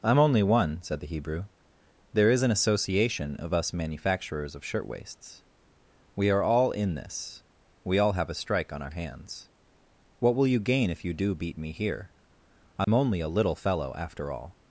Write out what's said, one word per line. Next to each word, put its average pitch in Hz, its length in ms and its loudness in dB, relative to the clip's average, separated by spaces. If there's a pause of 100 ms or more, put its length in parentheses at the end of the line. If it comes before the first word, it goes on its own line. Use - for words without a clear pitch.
"I'm 120 160 4
only 143 220 6
one," 95 400 2
said 76 180 -4
the 76 80 -10
Hebrew. 78 380 -4 (640)
"There 107 200 4
is 123 100 2
an 131 80 2
association 98 840 0
of 82 180 -4
us 85 180 0
manufacturers 78 840 -4
of 69 100 -14
shirtwaists. - 760 -10 (720)
We 101 160 2
are 98 100 4
all 117 300 4
in 98 240 -2
this. - 480 -12 (400)
We 95 160 2
all 104 140 4
have 85 160 0
a 85 60 -4
strike - 380 -2
on 71 80 -8
our 69 100 -8
hands. 73 580 -10 (680)
What 120 160 4
will 135 120 4
you 127 120 4
gain 123 300 2
if 85 160 -4
you 87 80 -2
do 95 220 0
beat 82 220 -6
me 78 140 -6
here? 90 400 -4 (680)
I'm 98 140 2
only 120 280 2
a 78 80 -2
little 90 260 2
fellow 80 400 -2
after 78 360 -6
all." 65 240 -10 (140)